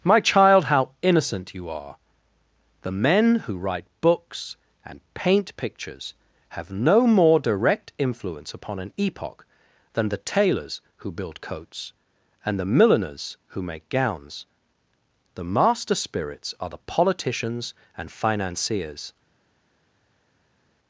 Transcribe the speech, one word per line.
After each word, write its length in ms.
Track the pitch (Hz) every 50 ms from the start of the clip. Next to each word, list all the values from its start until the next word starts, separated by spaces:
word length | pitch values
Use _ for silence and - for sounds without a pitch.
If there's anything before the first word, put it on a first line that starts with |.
| _
"My 160 | 170 208 226
child, 460 | - - - 196 196 190 196 190 151
how 240 | 127 147 135 131 - _ _
innocent 520 | - 185 175 160 131 - 113 95 92 - -
you 160 | 92 90 85
are! 280 | 80 76 71 71 71 _ _ _ _ _ _ _ _ _ _ _ _ _ _ _ _ _
The 100 | - 90
men 440 | 92 95 110 139 175 208 226 233 233 220 -
who 140 | - 98 87
write 260 | 92 98 90 87 87 _ _ _
books 540 | - 165 175 170 _ _ - - - - - _ _ _ _ _ _
and 160 | - - - _ _ _
paint 420 | - - 175 190 208 190 - -
pictures 580 | - - 107 _ - - - 69 67 - - - _ _ _ _ _ _ _
have 220 | - 85 82 87
no 340 | 95 98 117 151 190 233 254
more 340 | 233 220 196 170 160 160 151
direct 540 | 131 120 107 95 107 139 202 226 _ - _ -
influence 540 | 139 127 120 - - 92 82 73 78 - -
upon 260 | 101 - - 101 95
an 140 | 90 - _
epoch 480 | - 202 95 - - - 67 - - - _ _ _ _ _ _ _ _ _ _
than 160 | 120 110 104
the 80 | 101
tailors 640 | 92 _ - - 196 208 190 135 90 73 71 - - _ _ _
who 140 | _ - 95
build 280 | 82 90 95 82 78 -
coats 540 | - - - 80 82 _ - - - - _ _ _ _ _ _ _ _ _ _ _
and 160 | 107 101 95
the 60 | 90
milliners 720 | 92 110 156 220 233 185 117 95 78 71 71 - - - _ _ _
who 120 | - 104
make 260 | 90 87 80 80 _ _
gowns. 580 | - 131 131 117 90 76 71 71 - - - _ _ _ _ _ _ _ _ _ _ _ _ _ _ _ _ _ _
The 80 | 95 87
master 520 | 87 98 120 165 226 240 - - - 196
spirits 600 | - - - - 95 80 73 71 - - - - _
are 100 | 90 87
the 100 | - -
politicians 960 | _ - - - 175 190 180 - - 131 120 - - 117 117 120 117 - - _ _ _ _
and 160 | - 85 80
financiers. 1000 | - - - 110 107 104 98 92 87 - - - 113 98 85 78 73 - - - _ _ _ _ _ _ _ _ _ _ _ _ _ _ _ _ _ _ _ _ _ _ _ _ _ _ _ _ _ _ _ _ _ _ _